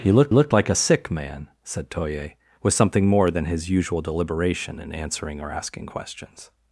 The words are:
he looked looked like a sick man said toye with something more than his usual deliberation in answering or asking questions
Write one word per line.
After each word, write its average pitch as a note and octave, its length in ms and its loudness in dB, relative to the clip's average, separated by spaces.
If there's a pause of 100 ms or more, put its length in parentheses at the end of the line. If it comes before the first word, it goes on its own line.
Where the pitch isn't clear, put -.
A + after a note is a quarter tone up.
he F#2+ 100 4
looked C3 220 6
looked C3+ 220 6
like G#2+ 160 4
a - 80 2
sick - 380 0
man C#2+ 360 -8 (140)
said - 300 -10
toye D2+ 420 -6 (300)
with G2+ 100 2
something G2 320 4
more G2+ 240 4
than E2 160 0
his E2 240 -4
usual F2 320 0
deliberation E2 800 -2
in D#2+ 120 -12
answering D#2 480 -8
or D2 120 -10
asking - 340 -10
questions - 640 -14 (220)